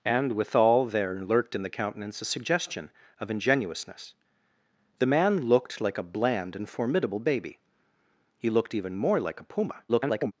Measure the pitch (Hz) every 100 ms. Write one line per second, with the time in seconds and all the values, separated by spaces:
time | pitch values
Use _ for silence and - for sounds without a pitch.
0 | - 123 139 107 104 127 113 120 123 104
1 | 95 95 95 117 117 107 95 - 107 107
2 | 104 - - 135 120 170 - - 76 _
3 | - _ 104 110 127 139 95 80 - -
4 | - _ _ _ _ _ _ _ _ _
5 | 127 147 196 196 120 123 - - 104 -
6 | 87 104 123 110 90 95 101 - 120 180
7 | 117 101 127 127 85 - _ _ _ _
8 | _ _ _ _ 117 110 113 107 92 95
9 | 139 202 87 - - - 214 - - 117
10 | 139 107 123 -